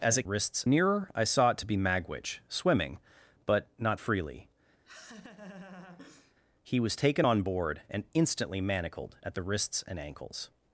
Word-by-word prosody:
As 115 Hz, +1 st, +5 dB
it 130 Hz, -, +1 dB
wrists 105 Hz, 0 st, -1 dB
nearer, 190 Hz, +7 st, +4 dB
I 115 Hz, -, +2 dB
saw 120 Hz, +3 st, +6 dB
it -, -, -3 dB
to 95 Hz, -, -6 dB
be 105 Hz, -2 st, 0 dB
Magwitch, 90 Hz, -2 st, -1 dB
swimming, -, -, +1 dB, 0.5 s
but 105 Hz, 0 st, +2 dB
not 110 Hz, -2 st, 0 dB
freely. 95 Hz, -11 st, -4 dB, 2.1 s
He 125 Hz, -, -1 dB
was 110 Hz, -3 st, +1 dB
taken 140 Hz, 0 st, +4 dB
on 110 Hz, -4 st, +4 dB
board, 90 Hz, -2 st, -2 dB
and 100 Hz, +1 st, -5 dB
instantly 160 Hz, -11 st, +1 dB
manacled 95 Hz, -3 st, -4 dB
at -, -, -9 dB
the 95 Hz, -, -4 dB
wrists 100 Hz, +3 st, -1 dB
and -, -, -8 dB
ankles. 75 Hz, -1 st, -10 dB
105 Hz, 150 wpm, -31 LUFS, 95-120 Hz, 2.1 s, saw